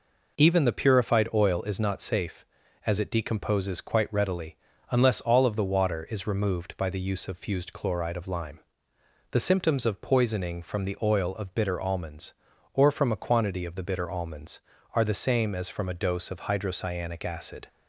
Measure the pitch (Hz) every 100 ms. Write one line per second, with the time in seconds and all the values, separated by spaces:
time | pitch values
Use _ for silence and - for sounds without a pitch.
0 | _ _ _ - 156 170 135 - 139 131
1 | - 117 107 110 101 90 104 98 107 95
2 | - 107 87 - _ _ _ _ - 101
3 | 101 113 - 107 - 104 95 90 - 113
4 | 107 104 98 87 80 - _ _ _ 123
5 | 127 120 120 123 127 107 95 95 95 82
6 | 80 104 - 98 101 90 - - 95 95
7 | 92 95 - 90 - 95 - - 98 87
8 | 85 85 92 87 78 76 _ _ _ _
9 | _ _ _ 123 - 190 - 139 117 101
10 | - 127 120 107 90 85 - 104 98 98
11 | 107 104 90 101 98 - 98 90 95 95
12 | 80 76 - _ _ _ _ - 143 -
13 | 131 110 - 120 107 92 85 87 87 90
14 | 87 90 85 76 80 - _ _ _ 117
15 | 107 101 - 120 110 95 90 - 92 87
16 | 92 90 - 90 - 104 98 - 90 87
17 | 85 82 90 85 - 69 64 _